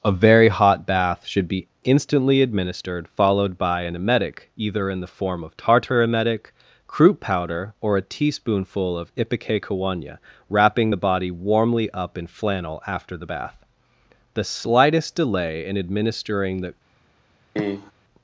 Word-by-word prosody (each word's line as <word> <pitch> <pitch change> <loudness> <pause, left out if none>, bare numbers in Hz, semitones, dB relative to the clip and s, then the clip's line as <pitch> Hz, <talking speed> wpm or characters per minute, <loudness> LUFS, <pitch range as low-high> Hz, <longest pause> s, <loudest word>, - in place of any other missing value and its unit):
A 105 - +3
very 110 +4 +8
hot 100 -3 +4
bath 90 -1 0
should 100 -3 -1
be 95 +2 -5 0.2
instantly 135 0 +4
administered, 90 -7 -2
followed 100 -1 +2
by 90 0 -1
an 85 0 -6
emetic, 115 +8 -1
either 105 -3 -3
in 95 -1 -5
the 90 - -8
form 90 -2 -5
of 80 - -16
tartar 120 +1 +3
emetic, 115 -1 0 0.3
croup - - +5
powder, 90 +2 -4
or 105 -2 +1
a - - 0
teaspoonful 100 - -3
of 85 - -10
ipecacuanha, 95 -5 -4 0.3
wrapping 105 +2 +4
the 105 - 0
body 95 -1 -1
warmly 110 +4 +1
up 90 -3 -7
in 85 -1 -8
flannel 90 -5 -5
after - - -7
the - - -14
bath. - - -8 0.8
The - - -2
slightest 140 +7 +3
delay 90 - -2
in 100 +1 -4
administering 100 -1 -3
the 90 -1 -9
100 Hz, 140 wpm, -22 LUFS, 90-115 Hz, 0.8 s, very